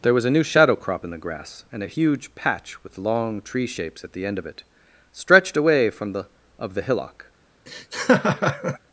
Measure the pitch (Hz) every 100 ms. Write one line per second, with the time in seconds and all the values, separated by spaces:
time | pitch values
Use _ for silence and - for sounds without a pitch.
0 | 127 123 120 151 151 156 151 107 - 90
1 | 87 82 85 78 76 - _ 113 98 -
2 | 160 135 - - 143 92 - - - -
3 | 104 117 113 107 - 127 123 - 82 -
4 | 82 90 98 98 80 - - _ _ _
5 | _ - - 185 185 151 156 147 113 -
6 | 104 98 92 _ _ - 107 95 110 113
7 | 67 - - _ _ _ - - - -
8 | - 254 202 - 160 - 175 - _